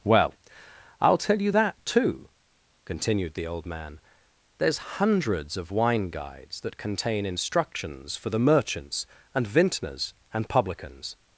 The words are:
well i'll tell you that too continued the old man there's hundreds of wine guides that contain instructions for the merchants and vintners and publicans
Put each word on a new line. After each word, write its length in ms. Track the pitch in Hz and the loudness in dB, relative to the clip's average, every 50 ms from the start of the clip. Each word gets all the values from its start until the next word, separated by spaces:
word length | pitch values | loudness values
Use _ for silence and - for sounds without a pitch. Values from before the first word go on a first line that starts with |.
| _ | _
well 320 | 98 110 104 82 71 - _ _ - - - - - - - - - - _ | 6 6 6 6 4 -2 _ _ -20 -20 -20 -20 -20 -20 -20 -20 -20 -4 _
i'll 180 | - 156 185 | 4 4 4
tell 240 | - - - 202 208 | 4 4 0 2 2
you 100 | 202 202 | 2 2
that 260 | 185 214 220 196 - _ _ | 2 2 2 0 -4 _ _
too 440 | - - 233 262 151 - - - - _ _ _ _ _ _ _ _ _ _ _ | 0 2 2 2 2 -2 -4 -12 -20 _ _ _ _ _ _ _ _ _ _ _
continued 500 | - 87 80 - 113 107 101 92 80 - | -8 -6 -4 -2 -2 0 0 -2 -4 -6
the 120 | 92 82 | -6 -6
old 180 | 82 85 85 78 | -6 -6 -8 -6
man 340 | 85 82 80 80 76 73 - _ _ _ _ _ _ _ _ _ _ _ | -8 -10 -8 -10 -12 -14 -18 _ _ _ _ _ _ _ _ _ _ _
there's 200 | - 156 160 - | 0 0 0 0
hundreds 800 | - - - - - 190 220 214 190 135 113 98 82 73 76 - | -2 -8 -12 -2 0 2 4 4 2 2 0 0 -2 -2 -6 -8
of 140 | 95 85 82 | -8 -6 -2
wine 380 | 98 107 117 120 120 110 98 87 | 0 2 4 4 4 2 0 -2
guides 520 | 76 78 71 71 67 67 65 - - - | -6 -8 -10 -10 -12 -16 -16 -16 -14 -10
that 160 | - 110 - | -10 -10 -10
contain 480 | - - 107 101 - - 117 110 104 101 | -6 -6 -4 -4 -2 -2 -2 -2 0 -2
instructions 920 | 98 90 87 - - - 175 160 _ - - - 82 71 67 67 - - | -2 -4 -4 -6 -2 -2 -2 -2 _ -8 -10 -10 -8 -10 -12 -12 -12 -12
for 140 | - - 110 | -8 -6 -2
the 100 | 98 110 | 0 2
merchants 680 | 120 139 156 143 - - - 85 69 71 - - - _ - - _ _ _ | 4 6 6 4 2 0 -6 -8 -8 -8 -8 -8 -8 _ -16 -20 _ _ _
and 120 | 131 120 | -2 -2
vintners 680 | 104 104 151 185 185 - - - 76 69 - - - _ _ _ _ - | 2 4 4 4 4 0 -4 -6 -8 -8 -8 -10 -10 _ _ _ _ -4
and 160 | 113 110 - | -4 -4 2
publicans 680 | - 135 98 95 85 - - 69 67 67 - - - _ _ _ _ | 2 2 2 2 -6 -8 -10 -14 -14 -14 -16 -16 -16 _ _ _ _